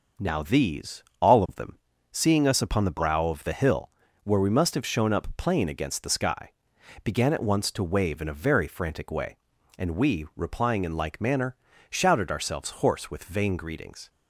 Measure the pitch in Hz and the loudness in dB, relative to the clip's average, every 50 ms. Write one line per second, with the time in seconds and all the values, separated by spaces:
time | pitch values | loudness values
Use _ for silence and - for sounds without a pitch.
0 | _ _ _ - 101 87 78 78 76 76 113 196 131 90 73 57 - - - - | _ _ _ -6 -4 -4 -2 -4 -2 2 2 2 2 2 -2 -6 -10 -12 -16 -16
1 | _ _ _ _ 87 98 123 117 92 - - - - - - _ _ _ _ _ | _ _ _ _ 6 8 8 8 6 2 -4 -10 -12 -12 -12 _ _ _ _ _
2 | _ _ - - - 160 165 156 147 135 131 - 117 - - 110 104 92 73 - | _ _ -6 0 2 4 4 6 4 4 4 2 0 0 2 2 2 2 0 0
3 | 82 78 78 80 82 82 80 76 - 82 - - 135 139 92 - - _ _ _ | 0 2 2 2 0 0 -2 -4 -4 -6 -2 2 2 2 2 2 -2 _ _ _
4 | _ _ _ _ _ 101 104 98 98 101 107 135 175 - - 151 - - - 123 | _ _ _ _ _ 0 2 4 4 4 4 4 2 2 0 -4 -4 -2 0 0
5 | 110 107 107 95 - - - - - 170 190 160 98 78 71 - 78 69 - - | 2 2 2 0 -2 -4 -10 -4 -2 0 0 0 0 -2 -2 -6 -6 -6 -6 -8
6 | - - - - - 87 - - - - _ _ _ _ _ _ _ - - - | -4 -4 -4 0 0 -2 -2 -4 -10 -20 _ _ _ _ _ _ _ -20 -20 -6
7 | _ 117 95 120 117 139 160 - 120 104 101 101 101 - _ - 95 82 90 101 | _ -2 0 2 2 2 2 0 0 0 0 0 0 -4 _ -4 -4 0 0 0
8 | 95 82 73 - 78 78 73 73 87 135 147 110 76 71 - - 90 80 76 - | 0 0 -2 -4 -6 -8 -8 -4 0 2 2 2 2 -2 -4 -6 -6 -4 -4 -8
9 | 85 - 80 73 62 - - _ _ _ _ _ _ _ - - 92 87 80 87 | -10 -6 -6 -6 -6 -6 -10 _ _ _ _ _ _ _ -8 -6 -4 -4 0 0
10 | 135 151 110 80 76 - _ - 82 - - - 120 120 117 101 92 85 80 80 | 0 0 0 -2 -6 -10 _ -8 -6 -6 -2 -2 0 0 0 0 -2 -2 -2 -4
11 | 80 80 - - 104 120 143 135 127 131 - _ _ _ _ - _ _ - - | -4 -6 -4 -4 -2 0 0 0 -2 -4 -6 _ _ _ _ -20 _ _ -6 0
12 | - 185 175 120 92 76 76 73 - - - 73 - - - - - 123 80 - | 2 2 4 2 0 -2 -4 -6 -4 -6 -6 -6 -8 -10 -6 0 2 2 2 0
13 | - - 76 - - - 87 104 104 101 92 82 80 80 80 - - 50 - - | -6 -12 -12 -12 -12 -6 -4 -2 0 0 -2 -4 -6 -8 -10 -10 -12 -16 -16 -20
14 | - - _ _ _ | -20 -20 _ _ _